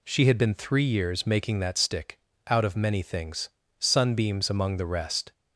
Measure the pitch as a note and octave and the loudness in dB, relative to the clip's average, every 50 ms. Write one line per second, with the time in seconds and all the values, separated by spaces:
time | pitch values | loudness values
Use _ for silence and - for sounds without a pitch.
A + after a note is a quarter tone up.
0 | _ - - - C3+ B2+ B2 G#2+ A#2 A2 G2+ - - - C3+ C#3 C#3+ C3+ A2+ G2+ | _ -4 2 4 6 6 6 4 2 0 0 -2 -4 -2 0 0 2 2 2 0
1 | F#2 F2 F2+ F2+ - A2 A2 G#2+ - - A2 G2 F#2 F2+ F#2 - - - - E2+ | 0 0 -2 -4 0 0 0 0 0 0 -2 -2 -2 -2 0 -2 -2 -2 -2 -6
2 | - - - _ _ _ _ _ _ - A#2+ A#2 A2 G2+ E2 A2 G#2 G#2+ G#2 G2 | -8 -10 -18 _ _ _ _ _ _ 0 2 2 2 2 0 0 0 0 0 -2
3 | F2+ - - F2 E2 D#2+ D#2 - - - _ _ _ _ _ _ - - - C#3 | -4 -4 -6 -6 -6 -6 -8 -10 -10 -10 _ _ _ _ _ _ -2 0 2 2
4 | B2+ B2 A#2 A2+ A2 G#2+ G2+ G2 G2 - G2+ G2+ F#2+ G2 F#2+ F#2 F2+ E2+ F2+ E2+ | 2 2 2 2 0 0 0 -2 -2 -2 0 0 0 0 0 -2 -2 -2 -2 -4
5 | D#2+ D#2 - - - - _ _ _ _ _ | -4 -4 -6 -6 -6 -8 _ _ _ _ _